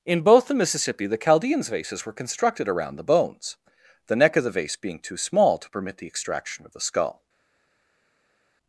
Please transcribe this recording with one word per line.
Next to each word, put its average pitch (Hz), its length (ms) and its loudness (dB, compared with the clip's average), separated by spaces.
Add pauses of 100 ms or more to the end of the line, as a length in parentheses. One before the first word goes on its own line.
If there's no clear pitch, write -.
In 170 180 0
both 226 260 8
the 285 80 -2
Mississippi 151 500 -2
the 107 140 -2
Chaldeans 170 500 2
vases 95 380 -6
were 110 60 -12
constructed 220 540 -2
around 80 280 -4
the 78 80 -12
bones, 143 540 0 (500)
the 110 80 0
neck 156 220 4
of 131 80 2
the 110 60 -2
vase 87 260 -4
being 85 220 -10
too - 180 -12
small 175 400 2
to - 120 -18
permit 95 280 -8
the 87 100 -14
extraction - 580 -8
of - 80 -20
the - 80 -14
skull. - 420 -4 (1500)